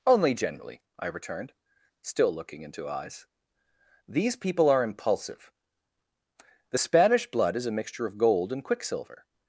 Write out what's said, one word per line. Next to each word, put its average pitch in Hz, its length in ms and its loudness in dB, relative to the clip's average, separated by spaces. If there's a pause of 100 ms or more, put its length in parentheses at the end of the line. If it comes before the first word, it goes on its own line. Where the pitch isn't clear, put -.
"Only 196 280 6
generally," 71 480 -6 (180)
I - 80 -6
returned, 85 460 -8 (480)
still 107 320 0
looking 80 280 -12
into 76 260 -12
eyes. 71 400 -10 (800)
"These 202 280 -2
people 175 340 2
are 131 140 4
impulsive. - 680 -2 (1200)
The 127 80 0
Spanish 214 520 4
blood 98 260 2
is 123 100 -4
a 117 60 -2
mixture 110 340 -6
of 101 120 -8
gold 104 340 4
and 135 120 -8
quicksilver." - 640 -6 (220)